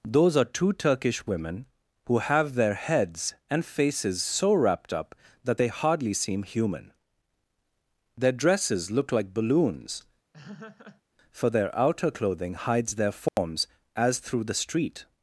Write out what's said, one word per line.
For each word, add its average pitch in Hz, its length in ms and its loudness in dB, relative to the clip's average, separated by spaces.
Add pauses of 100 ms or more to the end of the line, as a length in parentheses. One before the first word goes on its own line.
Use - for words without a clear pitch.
Those 147 320 4
are 131 100 6
two 190 280 0
Turkish 131 540 0
women, 87 380 -4 (420)
who 120 100 4
have 143 380 2
their 110 180 4
heads 95 640 -2 (140)
and 165 140 0
faces 120 580 -2
so - 320 0
wrapped 107 400 2
up 80 200 -6 (300)
that 120 160 0
they 123 100 2
hardly 147 460 0
seem 98 300 -2
human. 95 500 -4 (1200)
Their 127 160 4
dresses 123 600 0
look 131 200 0
like 101 220 0
balloons, 110 680 0 (1300)
for 120 200 -2
their 107 260 0
outer 151 340 0
clothing 90 440 -2
hides 117 400 -2
their 101 180 0
forms - 540 -2 (280)
as 123 240 0
through 113 260 -4
the 110 140 -4
street. - 460 -4 (180)